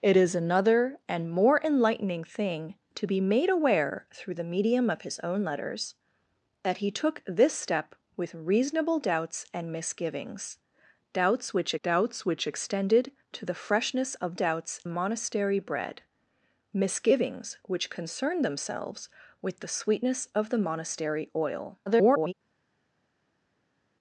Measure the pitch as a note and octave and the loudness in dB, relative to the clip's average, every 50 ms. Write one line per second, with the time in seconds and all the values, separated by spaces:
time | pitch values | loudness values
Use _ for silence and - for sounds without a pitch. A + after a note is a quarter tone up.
0 | - G3+ F#3 F#3+ F#3 F3 - F3 E3+ E3 F3 G#3 G3 A3+ A3+ A#3 A#3+ C4 C#4 - | 6 8 8 8 6 6 2 0 0 2 2 4 6 6 4 4 2 0 -4 -10
1 | _ - F3 E3+ E3 E3 E3+ F3+ G3+ B3 D4+ C#4+ - D#4 D4 C4+ A#3 A3 A3+ - | _ -4 -4 -4 -2 -2 2 4 6 6 6 4 4 2 4 4 4 4 2 0
2 | - F#3+ F3 E3+ E3 - - - G#3 F#3+ E3+ D#3+ D#3+ D#3+ - _ _ _ _ - | -2 -2 -2 -4 -6 -8 -4 -4 -2 -2 -2 -4 -6 -10 -12 _ _ _ _ -8
3 | - F3 G3 F#3+ F#3+ F#3+ G3+ B3 E4+ F#4 F#4+ E4+ D4+ C4+ G#3 E3 C#3+ C#3 - - | -2 0 0 2 2 4 4 4 4 2 2 4 4 4 4 4 2 0 -2 -8
4 | - _ - - - - F3 E3+ E3 E3+ E3+ F#3+ G3+ A3+ A#3+ B3 B3+ A3 E3 - | -12 _ -20 -16 -10 -8 -6 -6 -4 -2 0 2 2 4 4 4 2 2 0 -2
5 | - - - - - E3+ F3+ G3+ G#3 E3 C#3+ - - - - G#3+ - - - _ | -6 -10 -10 -6 -4 -4 -2 -2 -2 -2 -2 -4 -4 -6 -6 -6 -8 -10 -12 _
6 | _ _ _ _ _ _ _ _ _ _ _ _ - F#3+ F3+ - G#3 G3+ G3+ - | _ _ _ _ _ _ _ _ _ _ _ _ -2 -2 -2 0 -2 -4 -2 0
7 | - D#4 D#4 - _ - F3 F3+ B3+ D#4 - - - - F3 D3+ D#3 _ - _ | -2 -2 -2 -2 _ -4 4 4 4 4 4 -4 -4 -2 -2 -2 -2 _ -18 _
8 | _ _ _ - F3 E3 - E3 D#3+ E3 G3 A3+ C4 C#4+ D#4 D#4+ D#4 E4 E4 D#4 | _ _ _ -6 -6 -6 -6 -8 0 2 2 2 2 2 0 -2 0 0 0 0
9 | - G3+ E3+ D#3+ E3 E3 - - - - - F3+ E3+ E3 D#3+ D#3+ E3 - - - | 0 0 0 0 -2 -4 -10 -14 -12 -8 -8 -8 -6 -4 -6 -6 -6 -8 -6 -4
10 | E3+ D#3+ D3+ D3 - - G2+ - - - - _ _ _ _ _ _ _ _ _ | -4 -4 -4 -6 -8 -8 -10 -12 -12 -14 -14 _ _ _ _ _ _ _ _ _
11 | _ _ - G3 F3+ F#3 A3+ C4 - - - F#3 E3 - - D#3 - F3+ E3+ F3 | _ _ -2 2 4 4 2 2 -2 -2 -2 -2 0 0 -4 -2 0 2 2 2
12 | G#3 A#3+ - - - F#3+ E3 - - D#3 - - - - G#3 G3 G3 F#3+ A3 A#3+ | 2 0 -2 -4 -2 -2 -2 0 -2 -6 -4 -6 -4 -4 -2 -2 2 4 4 4
13 | B3 C4+ _ _ _ _ - - - F3 E3+ - - - G#3 A3 A#3+ - - B3+ | 4 2 _ _ _ _ -14 -8 -6 -6 -6 -6 -2 0 0 2 2 0 -2 -2
14 | C4 C4 - - - F3 F3 F3 G3 E3 D#3+ E3 - - - - _ F3 E3+ F3 | -4 -4 -4 -6 -6 -6 -2 0 0 0 0 -2 -6 -10 -14 -10 _ -6 -4 -2
15 | F3+ G3+ F3+ - - - - G#3 G3+ G3 G3+ G3 G3 - D3+ A#2+ - - - - | -2 -2 -4 -4 -6 -4 -2 -2 0 0 0 -2 -2 -2 -4 -4 -4 -6 -8 -14
16 | _ _ _ _ _ _ _ _ _ _ _ _ _ _ - F#3+ G3 F#3+ - - | _ _ _ _ _ _ _ _ _ _ _ _ _ _ -2 0 0 0 -2 0
17 | - A#3 C4 C4+ G3 A2+ F#2+ F2 - - - - _ - F#3 F3 - - - - | 4 4 4 4 2 -4 -4 -10 -12 -14 -16 -16 _ -6 -4 -4 -4 -8 -8 -10
18 | E3+ E3 - - B3+ D4 F4+ F4 C4 D#3+ C#3+ C#3+ - - - - - - - - | -10 -10 -8 -4 -4 -4 -2 0 -2 -2 -2 -4 -8 -8 -8 -8 -8 -10 -10 -14
19 | - - _ - - - _ _ - F#3+ F3+ _ - E3+ - - - G#3+ G#3+ G#3+ | -16 -20 _ -20 -20 -20 _ _ -8 -8 -8 _ -10 -10 -8 -6 0 0 0 0
20 | A#3+ B3+ B3+ B3+ - _ - G#3+ G#3+ G#3+ B3+ A3+ G3 E3 D#3+ D#3+ D#3+ - - - | 0 -2 -2 -4 -8 _ -2 -2 -2 0 0 0 0 -2 -2 -6 -6 -8 -6 -4
21 | D#3+ D3+ D3+ D#3 D#3 - _ D#3+ D#3 C#3 - - - - F#3+ _ _ G3 G#3+ A#3 | -4 -2 -2 -4 -4 -4 _ -2 -2 -2 -4 -6 -8 -12 -14 _ _ 2 4 6
22 | F#3+ A#3 C#4 C#4+ D#3+ F3 F#3 _ _ _ _ _ _ _ _ _ _ _ _ _ | 8 6 6 6 2 -2 -4 _ _ _ _ _ _ _ _ _ _ _ _ _
23 | _ _ _ _ _ _ _ _ _ _ _ _ _ _ _ _ _ _ _ _ | _ _ _ _ _ _ _ _ _ _ _ _ _ _ _ _ _ _ _ _